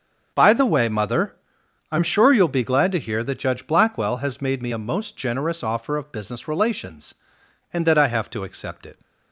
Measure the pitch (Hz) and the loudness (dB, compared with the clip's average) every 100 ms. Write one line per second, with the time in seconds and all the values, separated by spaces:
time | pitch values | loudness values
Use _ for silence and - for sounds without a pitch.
0 | _ _ _ - 160 233 262 151 117 107 | _ _ _ 4 4 6 2 2 2 0
1 | 104 123 202 _ _ _ _ _ _ 160 | 0 0 -2 _ _ _ _ _ _ -2
2 | 170 - 240 254 170 131 117 127 185 - | 0 4 6 6 4 2 2 2 2 -2
3 | 101 110 120 135 135 123 - 160 220 - | -2 -4 -2 -2 -2 -4 0 2 2 0
4 | 107 120 139 120 135 135 120 113 107 170 | -2 -2 -4 -4 -4 -2 -4 -4 -2 -4
5 | 110 - 123 123 151 165 113 117 - 151 | -4 -6 -4 -2 -4 -4 -4 -4 -2 -6
6 | 139 107 101 120 - 156 226 - 95 78 | -4 -10 -8 -8 -6 -2 0 -2 -10 -12
7 | - - _ _ _ _ _ 170 165 156 | -16 -18 _ _ _ _ _ -2 2 4
8 | 139 117 - 110 95 - 90 - 78 - | 2 0 -4 -6 -6 -8 -10 -10 -16 -20
9 | _ _ _ | _ _ _